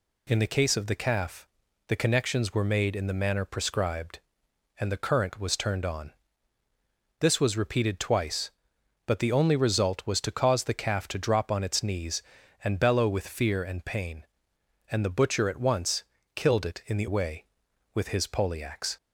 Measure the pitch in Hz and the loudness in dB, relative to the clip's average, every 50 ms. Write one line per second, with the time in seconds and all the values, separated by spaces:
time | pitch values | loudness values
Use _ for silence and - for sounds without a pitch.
0 | _ _ _ _ _ - 120 110 110 - - 139 139 131 - 107 104 104 101 - | _ _ _ _ _ 0 2 2 2 2 2 2 2 2 0 -2 -2 -2 -4 -2
1 | - 127 120 101 92 87 - - - _ _ _ _ _ _ _ _ - 110 - | 0 0 0 0 -2 -4 -8 -16 -20 _ _ _ _ _ _ _ _ -4 -2 0
2 | - 117 117 127 - - - 127 113 98 - 110 101 101 104 104 104 101 98 101 | 2 2 2 2 0 0 -2 -2 -2 0 0 0 0 2 2 2 2 0 0 -2
3 | 98 98 95 95 98 98 98 98 95 - - 104 - - - 107 98 87 82 82 | -2 -2 0 0 0 0 0 0 -2 -4 -6 -6 -6 -2 0 0 0 0 -2 -4
4 | 82 82 - - _ _ _ _ _ _ _ _ _ _ _ - 113 101 95 - | -8 -10 -14 -20 _ _ _ _ _ _ _ _ _ _ _ -6 -4 -4 -2 -4
5 | - - 147 127 101 92 - 104 98 90 - - - 110 98 95 90 90 80 78 | 0 0 2 2 2 -2 -4 -6 -4 -4 -2 -2 0 -2 -2 0 -2 -4 -4 -6
6 | 76 71 _ _ _ _ _ _ _ _ _ _ _ _ _ _ _ _ _ _ | -10 -14 _ _ _ _ _ _ _ _ _ _ _ _ _ _ _ _ _ _
7 | _ _ _ _ - 165 - - 143 120 101 110 104 - - 127 113 110 98 - | _ _ _ _ 2 2 4 4 2 2 2 0 -2 0 0 0 0 0 -2 -4
8 | - - 120 98 85 76 - - - - _ _ _ _ _ _ _ _ _ _ | 0 2 2 2 2 -2 -4 -6 -6 -8 _ _ _ _ _ _ _ _ _ _
9 | _ - 117 - 120 113 117 135 160 165 151 135 131 120 95 98 101 92 95 - | _ -2 0 0 2 2 4 4 4 4 4 4 4 2 4 4 2 2 0 -2
10 | - - 98 - - - - - - 127 127 123 - - 110 - - 113 104 95 | -4 -4 -2 -2 -2 -4 -2 2 4 4 4 2 0 -4 -4 -2 -2 -2 -2 -2
11 | - - - 101 - - 110 107 104 - 107 98 98 92 - - - 104 95 87 | -4 -6 -8 -6 0 2 2 2 2 0 -2 -2 0 -2 -2 -2 -2 -2 -2 -2
12 | 82 82 80 - _ - - - - _ _ _ - 107 101 87 120 120 123 120 | -4 -6 -6 -8 _ -12 -20 -20 -20 _ _ _ -2 -2 2 4 4 4 6 4
13 | 117 107 98 95 - - - - 123 110 101 95 90 92 92 90 - - - 107 | 4 2 0 -2 -4 -6 -4 0 0 0 2 0 -2 -4 -6 -8 -8 -6 -6 -4
14 | 92 85 80 78 - _ _ _ _ _ _ _ _ _ _ _ _ _ - 110 | -4 -6 -10 -12 -16 _ _ _ _ _ _ _ _ _ _ _ _ _ -2 0
15 | 104 95 90 - 135 135 - - 110 98 92 - 120 131 123 92 85 - - - | 0 0 4 2 2 2 4 0 0 0 0 0 0 0 0 2 0 -2 -4 -4
16 | - _ _ _ _ _ _ - - 151 123 107 92 85 - - _ - 110 101 | -6 _ _ _ _ _ _ 0 2 4 4 4 0 -4 -8 -8 _ -4 -2 -2
17 | 107 - 98 104 90 80 78 80 _ _ _ _ _ _ _ _ _ _ _ 110 | 0 0 0 -2 -2 -2 -6 -10 _ _ _ _ _ _ _ _ _ _ _ -4
18 | 95 - - 98 - - - - 104 90 85 78 76 71 - _ - - - - | -2 0 -2 -4 -4 -2 -2 -2 0 0 -2 -6 -8 -12 -12 _ -8 -8 -8 -10
19 | _ _ | _ _